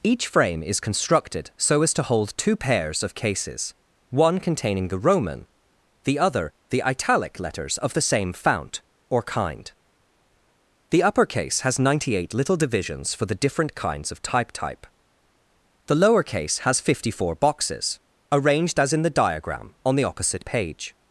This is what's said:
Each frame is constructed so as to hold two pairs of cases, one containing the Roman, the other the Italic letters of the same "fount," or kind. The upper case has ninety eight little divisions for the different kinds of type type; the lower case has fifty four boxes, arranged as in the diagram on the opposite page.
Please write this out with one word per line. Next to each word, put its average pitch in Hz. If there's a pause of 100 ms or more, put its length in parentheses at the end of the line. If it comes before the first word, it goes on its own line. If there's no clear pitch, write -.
Each 240
frame 87
is 95
constructed -
so 151
as 165
to 156
hold 107
two 214
pairs 95
of 101
cases, - (340)
one 160
containing 104
the 92
Roman, 104 (600)
the 139
other 127 (200)
the 123
Italic 135
letters 80
of -
the 160
same 98
"fount," 90 (300)
or 120
kind. 82 (1200)
The 175
upper 208
case -
has 131
ninety 135
eight 90
little 139
divisions 101
for -
the 101
different 139
kinds 76
of -
type -
type; - (1000)
the 147
lower 202
case 78
has 131
fifty -
four 85
boxes, - (320)
arranged 147
as 139
in 160
the 165
diagram 78 (100)
on 135
the 135
opposite -
page. - (140)